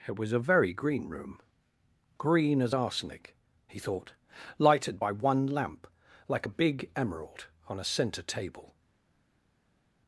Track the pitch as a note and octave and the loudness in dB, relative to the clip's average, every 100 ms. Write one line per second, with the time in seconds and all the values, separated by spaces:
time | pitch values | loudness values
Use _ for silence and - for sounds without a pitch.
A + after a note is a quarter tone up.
0 | - G#2 G#2+ A#2+ B2+ F3+ G2 F#2 D3 C3+ | -8 -4 0 0 4 4 4 0 -2 -2
1 | D#2 D2+ C#2 - _ _ _ _ _ _ | -4 -10 -10 -14 _ _ _ _ _ _
2 | _ _ C#3+ E3+ D3 C#3+ B2 C3 A2+ - | _ _ 2 4 4 4 4 2 0 -2
3 | A#2+ - - _ _ _ _ G2+ - F#2+ | -8 -12 -18 _ _ _ _ -8 -4 -6
4 | - - _ - - - D3 D3 - G#2 | -6 -20 _ -20 -20 4 6 6 0 -2
5 | G#2 G#2 C3+ C3+ C3+ C#3+ A#2 G#2+ - _ | -2 0 2 2 2 -2 -4 -8 -20 _
6 | _ - - B2+ A2+ G#2 E3 C3+ - - | _ -20 -6 -4 -4 0 0 0 -6 -4
7 | A#2+ D#2+ D2+ - - _ - G2 F#2 - | -2 -4 -10 -14 -20 _ -10 -8 -4 -2
8 | A#2+ F#2 - - F#2 - - _ _ _ | -2 -2 -8 -6 -8 -10 -20 _ _ _
9 | _ _ _ _ _ _ _ _ _ _ | _ _ _ _ _ _ _ _ _ _